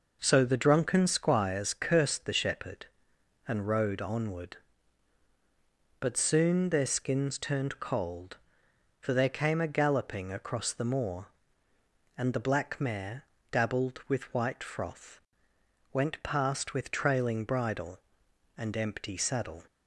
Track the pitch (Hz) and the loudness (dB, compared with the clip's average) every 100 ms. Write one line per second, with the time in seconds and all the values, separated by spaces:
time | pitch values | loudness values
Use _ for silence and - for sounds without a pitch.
0 | _ _ - 139 123 123 147 151 156 185 | _ _ 4 6 6 4 6 6 6 4
1 | 185 - - 120 98 95 101 - - 170 | 4 2 2 2 2 0 -4 -4 2 4
2 | 143 - - - 98 - 90 - - _ | 4 -2 -4 -2 -2 -4 -8 -14 -18 _
3 | _ _ _ _ - 110 101 110 107 98 | _ _ _ _ -6 -4 0 2 2 -2
4 | 98 113 110 90 87 - _ _ _ _ | -4 -2 -2 -6 -10 -14 _ _ _ _
5 | _ _ _ _ _ _ _ _ _ _ | _ _ _ _ _ _ _ _ _ _
6 | 123 - - 156 165 180 185 156 131 - | -2 0 2 4 4 4 4 2 2 -2
7 | - 135 139 - - 139 135 - - 120 | 0 0 0 -4 -2 -2 -2 -6 -2 -2
8 | 87 87 90 - _ _ _ _ _ _ | -2 -6 -12 -18 _ _ _ _ _ _
9 | - 127 131 - 151 160 160 147 147 139 | 0 2 2 2 0 2 0 2 2 2
10 | - 104 92 95 - 117 - - 120 135 | 0 -8 -6 -8 -6 -4 -4 -4 -2 0
11 | 107 87 98 _ _ _ _ _ _ _ | -2 -6 -12 _ _ _ _ _ _ _
12 | _ - 123 123 135 139 - - 135 104 | _ -4 -2 0 0 0 -2 -4 -4 -4
13 | 95 127 _ _ _ 123 117 127 131 - | -8 -10 _ _ _ 0 0 0 -2 -6
14 | - 135 - 127 120 - - - 87 - | -4 -4 -2 -2 -2 -4 -10 -6 -8 -8
15 | - - _ _ _ _ _ _ _ 131 | -20 -20 _ _ _ _ _ _ _ -2
16 | 151 - - 147 135 135 - 135 - - | -2 -4 -4 0 0 -2 -4 -6 -4 0
17 | 147 131 123 113 110 127 117 104 85 92 | 2 2 2 -2 -2 -2 0 -4 -8 -12
18 | _ _ _ _ _ - 113 110 110 - | _ _ _ _ _ -8 -4 -2 -4 -6
19 | - 92 - 127 101 82 - _ | -10 -4 -2 -2 -4 -10 -18 _